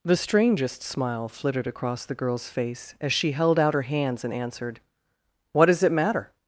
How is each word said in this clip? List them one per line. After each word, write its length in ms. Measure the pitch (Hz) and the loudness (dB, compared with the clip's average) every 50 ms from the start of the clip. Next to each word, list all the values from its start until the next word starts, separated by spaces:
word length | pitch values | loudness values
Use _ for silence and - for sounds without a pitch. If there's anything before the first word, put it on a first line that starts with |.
| _ | _
The 140 | 170 180 | 2 2
strangest 640 | 170 - - - 208 220 247 220 147 131 123 - - | 2 2 2 2 4 4 4 4 2 0 -2 -4 -8
smile 460 | - - - 143 131 123 120 113 117 | -14 -8 -4 -4 -4 -2 -2 -4 -6
flitted 400 | 113 - - - 139 131 131 120 | -8 -10 -4 -4 -2 -2 -2 -4
across 380 | 120 120 - - 123 123 120 - | -4 -6 -6 -6 -6 -6 -6 -8
the 100 | - 139 | -10 -8
girl's 340 | - 131 123 123 120 - - | -4 -2 -4 -4 -4 -6 -6
face 460 | - 131 120 120 120 - - - - _ | -4 -4 -4 -4 -6 -10 -14 -20 -12 _
as 120 | 151 139 | -6 -4
she 200 | - - - 156 | -2 0 -2 -2
held 260 | 135 147 165 165 165 160 | 0 2 2 4 4 4
out 160 | 151 151 151 | 4 4 2
her 80 | 143 | 0
hands 400 | 127 120 147 147 143 131 123 120 | -2 -2 -2 -2 0 -2 -2 -4
and 100 | - 120 | -6 -6
answered, 460 | 120 123 123 120 120 - 120 120 117 - _ _ _ _ _ _ _ _ _ _ _ _ _ _ | -4 -4 -6 -6 -6 -8 -10 -10 -10 -12 _ _ _ _ _ _ _ _ _ _ _ _ _ _
"What 140 | - 143 165 | 4 4 6
does 180 | 170 180 170 | 6 6 4
it 80 | 185 175 | 4 2
matter?" 400 | 165 156 156 202 233 143 - - _ _ _ | 2 2 0 0 -2 -4 -6 -8 _ _ _